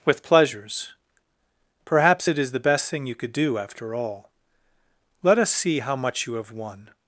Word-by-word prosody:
"With 145 -3 +2
pleasures. 120 -11 +2 1.0
Perhaps 175 +4 +4
it 165 -4 +1
is 135 -3 -2
the 130 - -4
best 145 0 +1
thing 150 -4 -6
you 120 -2 -7
could 120 0 -9
do, 150 +2 0
after 110 +3 -9
all. 105 -4 -8 0.9
Let 195 +4 +6
us 230 -4 +3
see 165 -5 0
how 140 0 -4
much 130 -2 -3
you 120 - -7
have 110 0 -9
won." 110 -1 -14
130 Hz, 180 wpm, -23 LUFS, 110-155 Hz, 1.0 s, Let